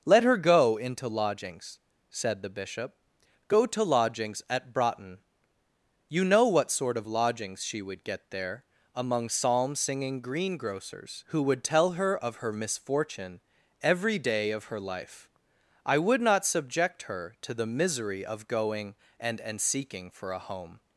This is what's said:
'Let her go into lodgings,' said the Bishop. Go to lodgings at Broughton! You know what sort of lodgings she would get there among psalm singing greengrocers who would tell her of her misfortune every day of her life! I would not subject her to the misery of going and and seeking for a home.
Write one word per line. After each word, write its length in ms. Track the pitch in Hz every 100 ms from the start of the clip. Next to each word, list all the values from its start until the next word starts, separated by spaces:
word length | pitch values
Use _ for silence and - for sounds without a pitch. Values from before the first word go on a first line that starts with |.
'Let 200 | - 214
her 140 | 240 233
go 400 | 160 170 120 107
into 300 | 127 123 123
lodgings,' 720 | 110 104 101 95 82 - - _ _ _
said 320 | - 117 101
the 80 | 98
Bishop. 460 | 101 98 - 127 _ _ _ _ _ _
Go 200 | 214 240
to 160 | 208
lodgings 580 | 208 131 113 117 107 104 -
at 240 | 127 131
Broughton! 460 | 123 120 - 95 92 _ _ _ _ _ _ _ _ _
You 160 | 160
know 220 | 185 208 247
what 240 | 165 -
sort 260 | - 127 117
of 100 |
lodgings 600 | 107 110 117 113 101 95
she 180 | - 110
would 220 | 95 92
get 260 | - 95 _
there 340 | 98 92 110 _ _ _
among 340 | 127 127 120 117
psalm 460 | - 127 123 131
singing 460 | 143 - 135 135 135
greengrocers 1040 | 123 147 190 170 117 98 - - - - -
who 140 | 160
would 220 | 135 127
tell 280 | - 156 180
her 240 | 175 190 190
of 200 | 120 -
her 160 | 117
misfortune 880 | 107 110 - - 143 156 - 92 90 _ _ _ _
every 380 | 147 175 214 208
day 320 | 127 107 107
of 140 | 107
her 140 | - 110
life! 520 | 95 92 - - - _ _ _ _ _
I 140 | - 143
would 240 | 180 254
not 240 | 233 196 -
subject 580 | 170 135 160 180 -
her 300 | - 95 87 _
to 120 | - 117
the 100 | 113
misery 580 | 123 180 127 107 95
of 240 | - 110 107
going 460 | 117 110 107 101 101 _ _
and 200 | 117 113
and 200 | 113 107
seeking 520 | - 135 139 95 90
for 180 | - 95
a 100 | 92
home. 400 | - 95 85 87 _